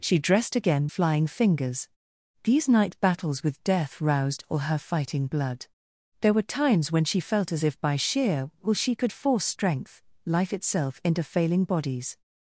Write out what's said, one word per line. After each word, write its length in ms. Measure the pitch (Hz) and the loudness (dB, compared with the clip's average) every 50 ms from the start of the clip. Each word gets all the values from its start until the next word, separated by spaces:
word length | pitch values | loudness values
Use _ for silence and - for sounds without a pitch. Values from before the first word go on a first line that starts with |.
She 180 | - - 190 160 | 0 0 0 0
dressed 360 | 147 - 185 220 233 - - | 4 2 2 2 2 0 -4
again 320 | 247 - 190 147 143 147 | -2 0 2 2 2 0
flying 420 | 147 - - 180 160 156 151 156 | -2 -2 0 0 2 2 2 0
fingers. 640 | 151 - - 240 202 165 139 131 127 127 - - _ _ _ _ _ _ _ _ _ _ _ - | -2 0 0 2 2 2 2 0 -4 -6 -8 -12 _ _ _ _ _ _ _ _ _ _ _ 0
These 240 | 220 247 302 - | 2 2 2 4
night 280 | 269 240 220 208 185 - _ | 4 4 4 4 2 0 _
battles 440 | - 190 175 - - 156 143 131 - | 0 0 0 0 -2 -4 -4 0 -2
with 200 | 156 139 _ _ | -2 -2 _ _
death 380 | - 190 180 151 - - - | 0 0 2 0 -4 -4 -2
roused 420 | 156 151 147 139 135 139 139 - - _ | 0 2 2 2 0 -2 -4 -6 -8 _
all 100 | 160 147 | -4 -4
her 180 | 143 151 160 | -2 -2 -2
fighting 500 | 147 - - 165 160 139 - - 139 139 | -4 -2 -4 -2 -2 -2 -2 -2 -4 -4
blood. 400 | 135 156 147 139 131 123 - - _ _ _ _ _ _ _ _ _ _ _ | -2 -2 -2 -2 -4 -6 -8 -14 _ _ _ _ _ _ _ _ _ _ _
There 120 | - 214 208 | 2 2 2
were 80 | 220 | 2
times 500 | 208 - - 262 294 277 226 170 147 147 | 0 -2 -4 0 2 2 4 2 2 2
when 120 | 160 160 160 | 2 2 2
she 160 | - - 190 | 2 0 -4
felt 320 | - - 214 208 190 - | -2 0 -2 -2 0 -2
as 120 | 165 151 156 | -2 0 0
if, 160 | 151 - _ | -2 -2 _
by 160 | - 147 143 | -2 -2 0
sheer 520 | 143 - - - 277 269 220 160 135 131 147 _ _ | 0 -2 -2 -2 0 0 0 0 -2 -4 -6 _ _
will, 120 | - 220 214 | -2 -2 -2
she 220 | - - 262 240 | 0 0 -2 -2
could 160 | - 254 220 | -2 -2 -4
force 320 | - - - 277 262 208 - | -4 -2 0 0 0 0 0
strength, 580 | - - - 208 185 151 127 - - - - _ - - _ _ | -4 -4 0 0 0 0 -2 -4 -10 -16 -20 _ -20 -20 _ _
life 280 | 170 165 170 190 - 202 | -2 0 0 0 0 -4
itself, 480 | 185 - - - 180 143 135 - - - | -6 -4 -2 -2 -2 -2 -2 -4 -2 -2
into 180 | 170 160 175 | 0 0 0
failing 440 | 156 - - 180 170 165 175 185 190 | -2 -2 0 0 0 2 2 0 0
bodies. 520 | - 190 160 139 139 131 123 127 - - _ _ _ _ _ | 0 0 -2 -2 -2 -6 -6 -8 -10 -14 _ _ _ _ _